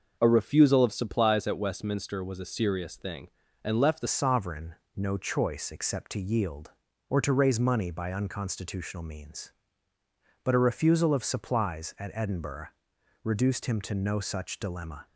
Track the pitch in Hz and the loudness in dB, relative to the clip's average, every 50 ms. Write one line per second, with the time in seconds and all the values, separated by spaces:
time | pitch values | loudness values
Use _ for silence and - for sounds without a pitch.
0 | _ _ _ _ 117 117 117 113 - - - 151 151 135 135 131 127 113 - - | _ _ _ _ 6 6 6 6 4 4 8 8 8 8 8 6 6 4 2 -4
1 | 120 104 - 123 113 110 107 107 - 107 95 80 101 98 92 - - 104 104 101 | -6 -2 0 2 4 4 4 2 0 -2 -2 -2 -2 -4 -4 -4 -4 -4 -4 -4
2 | - - 104 98 92 92 95 90 92 - - - 117 104 95 92 87 80 - - | -4 -6 -6 -6 -4 -6 -6 -8 -8 -10 -2 0 2 2 2 0 -4 -8 -12 -10
3 | - 92 85 69 69 - _ _ _ _ _ _ - 107 110 113 135 156 160 - | -8 -8 -8 -8 -12 -16 _ _ _ _ _ _ -4 -2 2 2 2 2 2 0
4 | - 113 - - 143 131 127 120 98 92 78 76 80 82 80 _ _ _ _ - | -4 -4 -2 0 0 2 2 0 0 -4 -6 -6 -8 -10 -12 _ _ _ _ -4
5 | 101 98 98 98 - - - 147 120 87 73 76 - - 82 - - - - 95 | -2 0 0 -2 -2 -4 -2 0 0 0 -2 -6 -10 -10 -10 -8 -6 -6 -6 -6
6 | - - - 107 95 98 110 113 101 85 71 73 76 - _ _ _ _ _ _ | -8 -8 -8 -6 -4 0 0 0 0 -2 -4 -10 -14 -18 _ _ _ _ _ _
7 | _ _ 131 143 - 147 135 131 139 135 123 110 123 127 123 117 95 87 82 87 | _ _ -2 0 2 2 2 4 4 4 4 2 2 2 2 0 -2 -4 -4 -6
8 | 87 90 92 98 101 95 - 101 101 92 - - 92 - - 92 82 - - 87 | -6 -4 -4 -4 -4 -4 -4 -6 -6 -6 -6 -8 -8 -8 -6 -8 -8 -8 -10 -10
9 | 82 80 76 76 73 71 71 - - - _ _ _ _ _ _ _ _ _ _ | -10 -10 -10 -12 -14 -14 -14 -16 -16 -16 _ _ _ _ _ _ _ _ _ _
10 | _ _ _ _ _ _ _ _ _ 131 123 123 123 123 117 - 156 160 170 165 | _ _ _ _ _ _ _ _ _ 2 2 4 4 2 2 2 2 4 4 4
11 | 170 156 147 131 - - - 113 - - 131 113 107 92 80 78 80 - - - | 4 2 2 2 0 -4 -6 -6 -4 -2 0 0 0 -2 -4 -8 -10 -12 -10 -8
12 | 98 98 - 110 110 98 98 87 78 76 69 73 82 - _ _ _ _ _ _ | -10 -8 -4 -4 -2 -2 -2 -4 -4 -6 -8 -10 -12 -14 _ _ _ _ _ _
13 | _ _ _ _ _ 113 110 101 127 131 127 - - - 117 104 - - 107 98 | _ _ _ _ _ -2 0 2 2 2 2 0 -2 -2 -2 -2 -2 -2 -2 0
14 | 95 101 104 104 98 - - 95 92 - - _ - 95 90 87 85 82 73 71 | 0 0 0 -2 -2 -4 -6 -6 -6 -8 -8 _ -6 -6 -6 -6 -8 -10 -10 -12
15 | - _ _ | -14 _ _